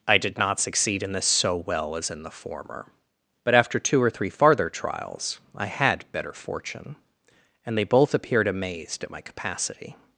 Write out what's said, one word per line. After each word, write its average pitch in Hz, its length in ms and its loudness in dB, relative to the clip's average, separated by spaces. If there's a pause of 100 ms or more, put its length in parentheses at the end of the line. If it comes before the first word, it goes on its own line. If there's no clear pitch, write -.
I 104 100 6
did 98 200 0
not 98 220 2
succeed 98 440 -2
in 98 80 -6
this 95 160 -2
so - 280 2
well 82 400 -4
as 80 140 -4
in 78 140 -10
the 78 80 -12
former; - 560 -12 (560)
but 120 100 4
after 120 260 6
two 135 220 2
or 123 80 4
three 98 220 -4
farther 135 360 4
trials, - 720 -8 (160)
I 101 120 -4
had 117 440 0
better 78 220 -6
fortune; - 640 -10 (720)
and 110 100 0
they 107 60 2
both 131 320 6
appeared 113 320 2
amazed 92 560 -4
at 76 80 -12
my 78 100 -12
capacity. - 760 -8 (220)